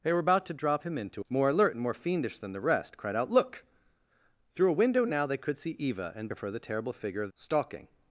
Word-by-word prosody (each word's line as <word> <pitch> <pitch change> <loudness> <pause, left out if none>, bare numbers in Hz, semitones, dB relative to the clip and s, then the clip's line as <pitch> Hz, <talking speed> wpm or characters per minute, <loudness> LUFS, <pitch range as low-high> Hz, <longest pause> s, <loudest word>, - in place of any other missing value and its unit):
They 165 - +2
were 175 - +4
about 185 +2 +4
to 170 - -6
drop 150 0 0
him 170 -3 -4
into 100 -2 -7
more 135 +1 +3
alert 205 +9 +5
and 115 - -6
more 120 -1 0
fiendish 175 +4 -2
than 100 -2 -9
the 95 - -7
rest, - - +1
cried - - -5
out, - - 0
"Look!" - - +3 0.9
Through 185 +2 +4
a 165 - +1
window 250 +2 +5
now 145 -9 +1
they 140 -1 -2
could 145 0 -4
see 165 +3 -5
Eva, 110 - -4
and 110 0 -8
of - - -8
her 100 - -5
the 115 - -7
terrible 110 +3 -4
figure 105 -3 -5
of 105 - -5
stalking. - - -3
140 Hz, 250 wpm, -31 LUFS, 110-170 Hz, 0.9 s, alert